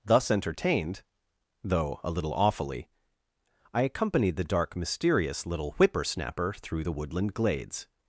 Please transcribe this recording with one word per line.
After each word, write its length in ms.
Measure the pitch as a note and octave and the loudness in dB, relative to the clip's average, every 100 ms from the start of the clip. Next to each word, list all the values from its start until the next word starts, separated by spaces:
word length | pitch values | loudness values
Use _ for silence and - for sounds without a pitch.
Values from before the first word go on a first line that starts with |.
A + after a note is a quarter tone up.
Thus 280 | - A#2 - | 6 4 6
entertained, 720 | G#2 F2 D#2 F3+ C#3 D#2+ G2 _ _ _ _ _ _ | 2 2 -2 0 2 0 -6 _ _ _ _ _ _
though 360 | - F2 D2+ - | 0 2 2 -2
a 80 | E2 | -2
little 220 | E2+ D#2 | -2 -2
awfully, 560 | A#1+ G#2 - C#2+ B1+ - _ _ _ _ _ _ _ _ | 2 2 2 -6 -6 -10 _ _ _ _ _ _ _ _
I 100 | - | -2
accompanied 520 | C3+ - A3 D#3+ G2 | -2 0 0 2 2
the 80 | D#2 | 0
dark 340 | E2+ F#2 E2 | 0 0 0
mysterious 720 | F#2 E2+ - E3+ C3+ D2+ C#2 | -4 -6 0 2 2 0 -4
little 260 | - E2 D2 | -6 -4 -4
'whipper 320 | - G3 D#2+ | 4 4 4
snapper' 500 | C#2+ - C2 - F2+ | -4 -4 -6 -2 -4
through 320 | - - E2 | -4 -6 -4
the 80 | D#2 | -2
woodland 440 | D2 D2 E2+ G#2 | -4 -4 -2 -2
glades. 540 | - A2 C#2+ G1+ - - _ | 0 0 0 -4 -12 -14 _